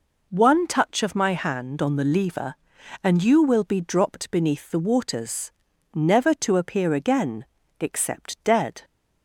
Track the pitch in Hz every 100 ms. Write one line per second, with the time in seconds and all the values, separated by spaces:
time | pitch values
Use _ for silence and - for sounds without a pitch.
0 | _ _ _ 185 233 320 349 262 - -
1 | 208 196 190 175 170 127 127 147 147 143
2 | 139 170 185 - 131 - _ _ - -
3 | 190 175 202 302 294 233 208 196 175 180
4 | 202 - - - 160 143 - 170 180 247
5 | - 120 113 - - _ _ _ _ 160
6 | 156 214 320 311 - 185 175 202 180 143
7 | 135 269 156 110 - _ _ _ - -
8 | - - - - - 226 127 - _ _
9 | _ _